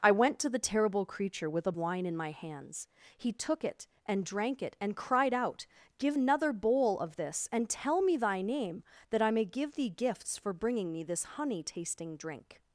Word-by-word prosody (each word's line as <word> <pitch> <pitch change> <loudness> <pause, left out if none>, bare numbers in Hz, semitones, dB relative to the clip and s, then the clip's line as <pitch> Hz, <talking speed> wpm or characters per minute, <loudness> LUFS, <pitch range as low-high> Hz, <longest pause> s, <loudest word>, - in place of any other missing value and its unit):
I 210 - +11
went 240 +8 +5
to 295 - +2
the 255 - +1
terrible 215 -3 +3
creature 185 -5 -4
with 170 +4 -2
a - - +4
wine 180 +2 -1
in 165 -1 -3
my 160 -1 -3
hands. 155 -3 -10 0.3
He 240 -3 -2
took 310 +9 -2
it - - -5 0.2
and 195 -2 0
drank 215 +9 -2
it - - -5
and 200 0 -2
cried 260 -1 +4
out, 250 -1 -1 0.3
"Give 285 +1 +2
another 290 +2 +4
bowl 220 -1 +3
of 165 -2 -5
this, - - -2
and 230 -1 0
tell 310 - +2
me 370 -3 +5
thy 205 -8 +1
name 210 -3 -3 0.3
that 220 0 +3
I 220 - +6
may 220 0 +3
give 285 - -4
thee 270 -6 -1
gifts 235 +6 -2
for 200 - -3
bringing 205 -1 -1
me 165 0 -5
this 170 0 -1
honey 270 - -4
tasting 165 0 -5
drink."' 155 -1 -11
215 Hz, 205 wpm, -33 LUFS, 175-255 Hz, 0.3 s, I